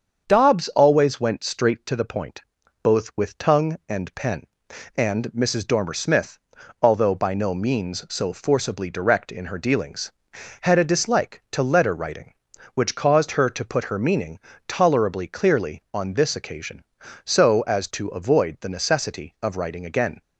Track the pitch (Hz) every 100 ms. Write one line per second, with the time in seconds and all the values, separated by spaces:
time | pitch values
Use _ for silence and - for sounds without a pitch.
0 | _ _ - 208 277 202 - - 143 147
1 | 143 - 117 104 - - 120 117 - 120
2 | 110 104 - - _ _ _ _ 113 110
3 | 110 - 101 _ - 151 156 160 - 101
4 | 90 - 127 85 - _ _ - - -
5 | 110 104 120 117 120 117 110 117 90 82
6 | - 156 - - _ _ - _ 120 107
7 | 107 92 98 98 104 90 110 127 90 87
8 | - - 95 - - 135 - 104 92 90
9 | 95 107 - - 82 90 123 131 73 -
10 | - _ _ - - - 180 175 160 170
11 | - 226 - - _ - 131 175 120 82
12 | 78 76 - _ _ - - - 120 -
13 | 147 151 156 - 127 - 113 127 - 101
14 | 127 180 80 82 - - - - 180 135
15 | 104 92 90 - 190 139 82 80 _ 104
16 | 95 98 151 - - 78 - - _ _
17 | - - - - 143 107 - 104 - -
18 | 101 107 92 151 87 - 98 90 - 156
19 | - 90 78 _ 110 92 85 87 87 127
20 | 113 - _